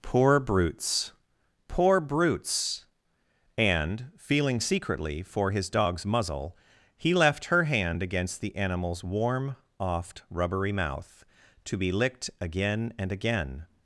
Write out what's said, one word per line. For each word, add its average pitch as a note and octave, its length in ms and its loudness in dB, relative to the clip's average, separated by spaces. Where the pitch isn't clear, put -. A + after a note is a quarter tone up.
Poor C3+ 380 4
brutes, F#2+ 720 0
poor F#3 320 4
brutes!" D3 840 -2
And G2+ 600 0
feeling C#3 420 0
secretly D#2 640 -2
for G2 280 -2
his G2 180 -2
dog's G#2+ 360 0
muzzle, E2+ 520 -4
he E3 160 2
left D#3 320 4
her F3 180 2
hand F#2+ 400 0
against F2+ 380 -2
the G#2+ 140 -6
animal's F2+ 480 -2
warm, A#2+ 520 -2
oft, F2 500 -4
rubbery F#2 420 0
mouth, E2+ 540 -4
to G#2+ 120 -4
be F#2 140 0
licked A#2 380 -2
again G2+ 580 -2
and F#2+ 140 -4
again. F2+ 540 -4